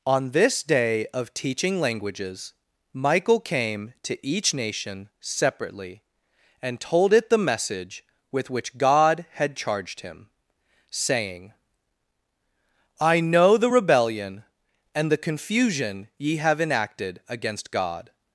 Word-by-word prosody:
On 130 -1 +1
this 260 - +4
day 115 -7 +2
of 125 -2 -6
teaching 180 +8 -2
languages, 100 - -5 0.4
Michael 170 - +3
came 110 - -3
to - - -5
each 170 +4 +1
nation 105 -5 -6
separately, 95 +1 -4 0.6
and 125 -2 -6
told 185 +5 +2
it 225 0 +6
the 230 - +5
message 100 - -3 0.3
with 135 -1 -4
which 125 0 -6
God 155 +6 +5
had 145 -1 -2
charged 100 -8 -5
him, - - -16 0.6
saying: 95 -2 -2 1.5
'I 165 +2 +4
know 170 +6 +6
the 245 +1 +2
rebellion 110 - +2 0.5
and 155 +1 -1
the 155 - +4
confusion 150 - -2
ye 150 +3 -2
have 155 0 +2
enacted 105 - -2
against 115 -3 -6
God. 85 0 -4
130 Hz, 120 wpm, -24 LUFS, 105-165 Hz, 1.5 s, it